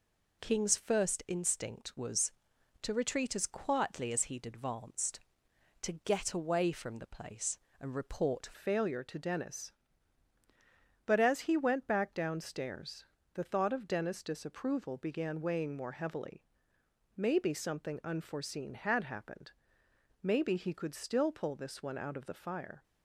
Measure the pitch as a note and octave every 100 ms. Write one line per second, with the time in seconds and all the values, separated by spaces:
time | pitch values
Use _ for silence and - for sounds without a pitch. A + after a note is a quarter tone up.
0 | _ _ _ _ - A3 G#3 - - A3
1 | F#3+ - - F3+ F3 - A2+ A2+ - -
2 | A#2+ - - _ _ _ _ _ - A3
3 | A#3+ C#4 B3+ G3+ - - - C4+ A3 -
4 | A#2+ A#2+ - B2+ A#2 A2+ C3 A2+ A2 -
5 | - - _ _ _ _ _ _ - E3
6 | - G3 - F3+ D#3 E3+ F3 D#3 B2 A2+
7 | - - A#2+ A2+ - - _ _ C3+ C3
8 | - - D#3 B2+ - - - G#3 G#3 B2+
9 | C3 D#3 E3+ F3 - - - _ _ _
10 | _ _ _ _ _ _ _ _ _ _
11 | - G#3+ A#3 C#4 - D#4+ C4 C4+ - G#3
12 | G3+ - D#3+ D#3+ - - B2+ F2 - -
13 | - _ _ - F3 G3 G3 C4 G#3 F3
14 | E3 G3 - D#3 D3+ - C4 C#4 - C3
15 | D#3+ D3+ D#3+ D#3 E3 E3+ D3+ C#3+ B2+ C3+
16 | E3 D#3 - - _ _ _ _ _ _
17 | _ - G#3 E4+ F3+ D3 E3+ D3+ D#3+ D3
18 | E3 E3 - D3 C#3 D3+ C3+ B2 G3+ A#3+
19 | C3+ G#2+ - - - _ _ _ _ _
20 | _ _ F#3 A#3 D4 F3+ F#3 D#3+ D#3+ -
21 | - A#3 D#4 D4+ D#3+ C3+ C3+ - C#3 C3
22 | C#3+ C#3 - - - F3+ - - _ _